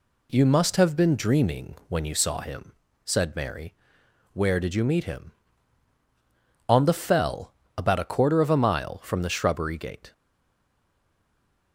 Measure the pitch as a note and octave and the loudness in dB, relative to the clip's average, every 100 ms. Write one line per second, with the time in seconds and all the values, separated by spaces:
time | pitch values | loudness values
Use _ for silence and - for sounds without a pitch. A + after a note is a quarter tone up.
0 | _ _ _ B2 C3+ D3 F3 - F3+ D3+ | _ _ _ 2 4 4 2 2 2 4
1 | E3+ C#3+ G#2 D3 G#2 C2+ - - _ E2+ | 2 2 2 2 2 -2 -10 -18 _ -4
2 | D2+ - - D2+ - C#2 - _ _ _ | -2 -2 -4 -4 -8 -12 -14 _ _ _
3 | - G#2+ F2 D#2 C2+ C2+ D#2+ _ _ _ | -4 -2 -2 -4 -8 -10 -16 _ _ _
4 | _ _ _ - G2 F2+ F2+ G2+ A#2+ E3+ | _ _ _ -2 0 2 0 -2 0 -2
5 | - C#2 D#2+ _ _ _ _ _ _ _ | -4 -12 -14 _ _ _ _ _ _ _
6 | _ _ _ _ _ _ - B2 C#3+ E3+ | _ _ _ _ _ _ 2 4 4 0
7 | - E3 D2 B1 - _ _ - F#2 F2+ | 0 0 0 -4 -14 _ _ -4 0 0
8 | E2+ - C3+ D#3+ D3 D3+ A#2 D#2+ - - | -2 0 2 2 2 4 2 0 -4 -12
9 | - F2+ F2 - F#2+ E2 D#2+ D#2+ C2 - | -6 -4 -2 0 0 0 -6 -6 -10 -12
10 | - _ _ _ _ _ _ _ _ _ | -20 _ _ _ _ _ _ _ _ _
11 | _ _ _ _ _ _ _ | _ _ _ _ _ _ _